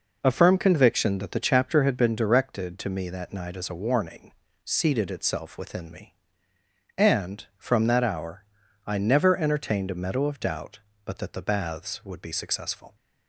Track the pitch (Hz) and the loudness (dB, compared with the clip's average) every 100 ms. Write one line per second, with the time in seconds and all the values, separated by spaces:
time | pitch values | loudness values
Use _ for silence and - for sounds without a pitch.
0 | _ _ 135 - 175 185 196 165 127 - | _ _ 0 6 6 6 4 6 4 4
1 | - 98 95 113 - 131 127 156 135 127 | 0 -2 -2 -4 2 2 2 2 2 2
2 | 117 113 107 123 - - 90 90 98 95 | 0 2 2 2 2 -8 -8 -6 -4 -4
3 | 92 90 90 98 87 92 87 87 110 123 | -4 -6 -8 -8 -8 -8 -8 -6 0 0
4 | 85 - - _ _ _ - - 160 127 | -2 -12 -20 _ _ _ -6 -2 0 0
5 | 95 92 - 82 80 - 92 95 82 85 | -2 -4 -4 -4 -8 -10 -8 -8 -10 -16
6 | 98 _ _ _ _ _ _ _ _ - | -20 _ _ _ _ _ _ _ _ 2
7 | 208 117 90 101 - _ - 117 113 123 | 4 4 0 -10 -14 _ 0 2 4 2
8 | 120 82 82 87 _ _ _ _ - 104 | 2 -2 -6 -10 _ _ _ _ -4 -2
9 | 101 143 180 175 151 151 - 101 95 90 | 2 4 4 2 0 -2 -2 -2 -2 -4
10 | 92 123 147 143 92 78 - - _ _ | -2 -2 -2 -2 -4 -4 -10 -16 _ _
11 | - 95 85 90 80 104 85 80 - - | -12 -8 -8 -6 -2 -2 -2 -6 -10 -12
12 | 101 85 85 - - - 85 - - _ | -12 -12 -8 -10 -6 -8 -6 -12 -16 _
13 | _ _ | _ _